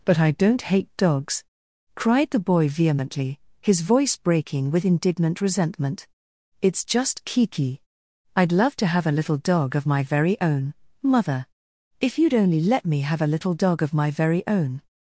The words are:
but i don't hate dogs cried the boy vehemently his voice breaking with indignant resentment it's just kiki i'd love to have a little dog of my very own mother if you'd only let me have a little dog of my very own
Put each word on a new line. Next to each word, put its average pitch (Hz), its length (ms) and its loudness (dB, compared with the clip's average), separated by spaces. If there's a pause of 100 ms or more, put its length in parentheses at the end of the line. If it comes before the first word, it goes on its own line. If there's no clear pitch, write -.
but 175 140 2
i 156 140 4
don't 214 320 0
hate 185 340 -2
dogs 151 460 -2 (500)
cried 247 380 0
the 247 80 0
boy 170 280 2
vehemently 143 720 -2 (220)
his 185 200 2
voice 240 360 0
breaking 147 540 -2
with 170 120 0
indignant 175 600 0
resentment 175 680 -4 (540)
it's - 240 0
just - 400 -4
kiki 143 560 -2 (520)
i'd 175 200 2
love 220 240 2
to 202 100 0
have 170 200 0
a 147 100 2
little 156 200 -2
dog 151 380 0
of 143 100 -2
my 143 180 2
very 151 360 0
own 143 360 -2 (260)
mother 202 460 0 (520)
if 262 200 -2
you'd 311 160 2
only 180 240 4
let 196 260 0
me 147 160 0
have 151 200 -2
a 151 120 0
little 170 220 -2
dog 170 280 0
of 151 120 -2
my 151 180 0
very 160 360 -2
own 147 340 -2 (240)